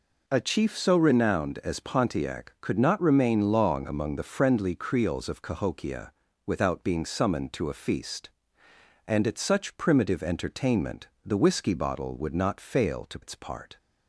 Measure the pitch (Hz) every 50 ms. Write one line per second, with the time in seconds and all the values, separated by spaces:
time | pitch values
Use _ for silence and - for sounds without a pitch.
0 | _ _ _ _ _ _ 135 127 - - - 220 220 214 - - - 196 180 170
1 | 160 156 127 120 117 107 98 82 73 71 69 - - 85 78 - _ - - 135
2 | 123 107 - 87 71 67 65 62 - - _ _ - - 104 95 123 151 208 -
3 | 180 160 139 139 131 117 113 107 101 101 107 113 107 90 73 67 - - 71 73
4 | 73 76 73 - - - - - 139 131 127 107 98 92 85 _ - - - 123
5 | 113 90 69 65 - - 82 - - - 85 - 104 95 80 - - 71 65 60
6 | 52 - _ _ _ _ _ _ _ - 92 - 107 92 82 - _ 101 87 82
7 | 80 - - - 131 107 85 71 67 65 - - 90 73 71 - - - 98 65
8 | - - - - - - _ _ _ _ _ _ _ - - - - _ _ _
9 | _ - 107 107 104 110 - - - - 196 202 - - _ - - 185 151 131
10 | 107 92 95 78 80 80 87 - - 80 - - - 131 120 98 73 62 58 -
11 | - _ _ _ _ 98 104 98 135 185 180 - - 113 92 69 76 69 65 67
12 | 67 65 64 62 73 76 69 87 95 98 - - - - - 139 113 80 65 60
13 | - _ - - _ - - _ - - 64 62 - _ - _ _ _ _ _
14 | _